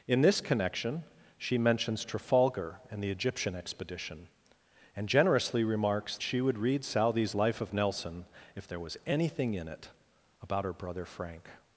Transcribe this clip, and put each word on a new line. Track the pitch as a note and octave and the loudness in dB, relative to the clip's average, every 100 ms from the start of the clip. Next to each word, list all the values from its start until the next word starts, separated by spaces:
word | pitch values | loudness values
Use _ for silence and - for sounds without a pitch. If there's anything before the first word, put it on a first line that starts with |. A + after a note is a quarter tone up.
| - | 2
In | B2+ | 6
this | D#3 G3+ | 6 4
connection | - A#2+ F#2 - A#2 D#3 - - - _ | 0 2 2 -2 -4 -4 -10 -20 -20 _
she | - B2 | -2 4
mentions | A#2 A#2 - A2 | 4 4 0 -4
Trafalgar | - G#2 - B2+ B2+ - E2 - - | -4 -8 4 4 4 0 -8 -10 -12
and | G#2 | -4
the | G2+ | -4
Egyptian | F#2 B2+ - G#2 | -2 -4 -2 -4
expedition, | F#2 - - E2+ F2 - D#2+ F2+ _ _ _ _ _ - | -4 -10 -10 -10 -8 -10 -12 -16 _ _ _ _ _ -16
and | - G#2 | -8 2
generously | C3+ F#3 C3 - A#2 | 4 6 4 2 0
remarks | A2+ G#2+ G#2 G#2 - - | 2 2 2 2 -2 -8
she | - B2 | -2 0
would | C3 A2+ | 0 2
read | A#2 C#3 | 0 0
Southey's | C3+ A2 A2+ A2+ G#2+ | 0 2 4 2 0
"Life | G#2 A2 A2 | 2 2 0
of | G#2 | -4
Nelson" | G2+ G2+ F#2+ E2+ E2+ F2 - - - | 0 0 -2 -8 -10 -14 -20 -16 -16
if | - | -10
there | F2 | -8
was | E2 - - | -8 -10 -4
anything | C#3+ E3 D#3+ B2 | 0 0 -2 -2
in | G2 D#2+ | -2 -6
it | D#2 - - _ _ _ _ | -12 -16 -20 _ _ _ _
about | - G2 | -4 -2
her | G2 | -2
brother | F2 F2+ F2+ | -6 -8 -8
Frank! | F2 - F2 E2 - - _ | -8 -8 -10 -10 -18 -20 _